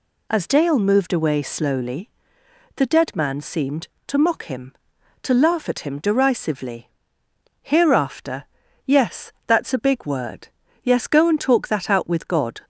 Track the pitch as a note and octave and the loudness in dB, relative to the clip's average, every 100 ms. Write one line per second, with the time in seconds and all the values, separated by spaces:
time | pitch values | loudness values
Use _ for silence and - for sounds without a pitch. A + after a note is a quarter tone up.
0 | _ _ _ G#3+ - C#4+ E4+ C#4+ G3 G3+ | _ _ _ -4 2 2 4 2 4 2
1 | F#3 E3+ D#3 D3+ C#3+ - D3+ C3 B2 C3+ | 2 -2 0 0 -4 -4 -2 -2 -4 -8
2 | G#3+ _ _ _ _ _ _ - B3+ D#4+ | -10 _ _ _ _ _ _ -4 0 2
3 | E4 F3 C#3+ C#3 - E3 C3+ D3+ - _ | 0 -2 -2 -4 -6 -4 -4 -4 -10 _
4 | - C#4+ D#4+ - - B2+ B2+ _ _ _ | -4 0 0 0 -8 -10 -10 _ _ _
5 | _ _ - B3 D#4 E4+ - - D3 C#3 | _ _ 0 2 4 2 -4 -6 -6 -4
6 | G3+ A3+ C4+ B3 - C#3 B2+ A#2 _ _ | -2 2 0 0 -6 -6 -8 -10 _ _
7 | _ _ _ _ _ _ - D#4+ E4 G#3 | _ _ _ _ _ _ -2 2 4 2
8 | C3+ - - C3 - _ _ _ - C#4 | 0 -8 -10 -10 -12 _ _ _ 2 2
9 | G#3 - - _ - E3 - B3+ C4+ C4+ | 2 -6 -20 _ -2 -2 0 -2 0 -2
10 | D3 C3+ A#2+ - - _ _ _ B3 B3 | -4 -4 -6 -10 -20 _ _ _ 0 0
11 | - D4+ E4 D#4+ - A#3 - G#3 - G3 | 4 2 4 2 2 2 2 -4 0 -2
12 | - E3+ - E3 A#2 - | 0 -4 0 -2 -2 -6